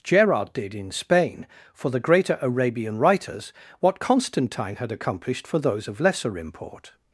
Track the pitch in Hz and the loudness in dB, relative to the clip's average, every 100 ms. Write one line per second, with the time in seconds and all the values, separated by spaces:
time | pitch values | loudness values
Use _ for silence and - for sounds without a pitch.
0 | - 180 214 127 101 - 101 104 98 - | 4 4 6 2 -2 -8 -8 -10 -10 -10
1 | - 175 160 - - - - _ 139 123 | 2 2 2 -4 -18 -20 -20 _ -4 -2
2 | 135 175 196 160 135 123 127 117 110 110 | 4 4 4 0 0 2 0 0 -6 2
3 | 156 196 - 101 - - - - 185 185 | 4 4 -2 -12 -14 -18 -20 0 0 0
4 | - 262 - - 123 - 98 107 120 107 | 2 2 2 -2 -2 -2 -8 -6 -6 -4
5 | - 95 - 123 - 160 139 104 107 101 | -4 -4 -4 -6 -2 0 0 -2 -6 0
6 | 185 - 120 90 80 - - - - _ | 0 0 -6 -6 -10 -12 -16 -16 -20 _
7 | _ | _